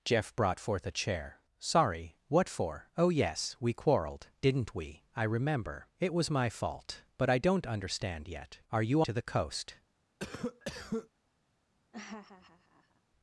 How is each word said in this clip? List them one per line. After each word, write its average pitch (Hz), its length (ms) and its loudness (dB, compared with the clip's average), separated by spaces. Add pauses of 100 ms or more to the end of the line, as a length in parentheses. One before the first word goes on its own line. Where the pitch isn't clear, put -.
Jeff - 320 2
brought 95 240 2
forth 101 260 -2
a - 60 -2
chair. 80 480 -4 (200)
"Sorry? 85 580 2 (100)
What 175 220 2
for? 78 480 -4
Oh, 175 120 4
yes, 107 500 0
we 120 140 0
quarreled, 82 540 0 (140)
didn't 135 320 2
we? 73 300 -8 (120)
I 113 80 0
remember. 113 640 -2 (120)
It 175 140 0
was 170 160 2
my 131 200 2
fault. - 540 -6 (140)
But 127 120 2
I 127 80 6
don't 180 300 2
understand 95 600 -4
yet. - 340 -12 (100)
Are 113 100 2
you 123 200 4
to 127 100 2
the 107 100 -2
coast?" - 540 -4 (3500)